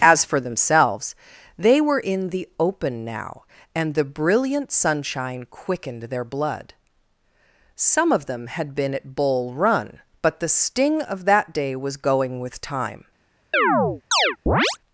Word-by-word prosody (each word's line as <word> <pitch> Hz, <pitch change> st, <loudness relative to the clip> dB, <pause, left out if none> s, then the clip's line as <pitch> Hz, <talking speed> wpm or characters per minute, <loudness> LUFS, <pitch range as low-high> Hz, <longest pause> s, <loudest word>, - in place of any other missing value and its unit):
As 165 Hz, -1 st, +9 dB
for 145 Hz, -, 0 dB
themselves, 135 Hz, -, +3 dB, 0.4 s
they 245 Hz, +6 st, +6 dB
were 295 Hz, -2 st, +2 dB
in 190 Hz, -3 st, -3 dB
the 185 Hz, 0 st, -6 dB
open 160 Hz, -9 st, -2 dB
now 110 Hz, -2 st, -10 dB, 0.3 s
and 160 Hz, -2 st, -2 dB
the 155 Hz, 0 st, +2 dB
brilliant 225 Hz, -, 0 dB
sunshine 130 Hz, -5 st, -1 dB
quickened 135 Hz, -11 st, -7 dB
their 125 Hz, +1 st, -6 dB
blood. 145 Hz, +5 st, -5 dB, 1.0 s
Some 315 Hz, +1 st, +3 dB
of 140 Hz, -, +1 dB
them 120 Hz, -3 st, -8 dB
had 145 Hz, +1 st, -7 dB
been 140 Hz, -1 st, -2 dB
at 135 Hz, 0 st, -8 dB
Bull 130 Hz, -3 st, 0 dB
Run, 205 Hz, -, 0 dB, 0.2 s
but 160 Hz, -1 st, +1 dB
the 170 Hz, -, -3 dB
sting 290 Hz, -, +2 dB
of 195 Hz, -9 st, -8 dB
that 200 Hz, -4 st, +4 dB
day 140 Hz, -4 st, -3 dB
was 140 Hz, +1 st, -6 dB
going 135 Hz, -2 st, 0 dB
with 125 Hz, -1 st, -9 dB
time. -, -, -6 dB
150 Hz, 135 wpm, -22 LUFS, 130-190 Hz, 1.0 s, As